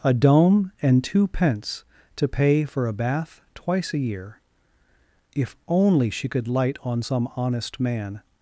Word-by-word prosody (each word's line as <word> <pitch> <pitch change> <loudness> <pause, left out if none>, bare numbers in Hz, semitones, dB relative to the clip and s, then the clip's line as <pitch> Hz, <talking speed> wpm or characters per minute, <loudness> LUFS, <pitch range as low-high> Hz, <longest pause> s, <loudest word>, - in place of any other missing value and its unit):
A 130 -3 +4
dome 170 - +6
and 130 -3 +4
two 200 +8 +2
pence 150 - -2 0.3
to 145 - 0
pay 145 +3 +2
for 135 -3 -3
a 115 - -3
bath 130 +9 -4
twice 180 0 -3
a 150 - -2
year. 105 -6 -6 1.0
If 135 -5 -3
only 175 - +4
she 105 +6 -5
could 130 -3 -4
light 130 +2 -1
on 120 -2 -3
some 120 +1 -2
honest 125 0 -4
man! 110 -5 -4
130 Hz, 155 wpm, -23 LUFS, 120-155 Hz, 1.0 s, dome